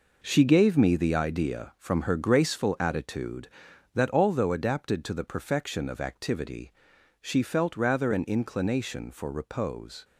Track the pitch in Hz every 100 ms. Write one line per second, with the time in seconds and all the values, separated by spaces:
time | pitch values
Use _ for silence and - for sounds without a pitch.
0 | _ _ - - 135 160 214 160 95 87
1 | 82 80 78 82 73 58 57 _ - 87
2 | 80 85 90 127 156 - 110 90 85 78
3 | - - 60 64 - - - - _ 123
4 | 127 - 202 156 92 87 110 139 - 90
5 | - 85 80 82 - 143 - - 69 65
6 | 67 - - 92 64 58 62 _ _ _
7 | _ _ - 131 120 165 170 - 120 131
8 | 131 98 - 110 117 101 92 131 - 64
9 | 58 - 71 71 - - 92 58 57 -
10 | -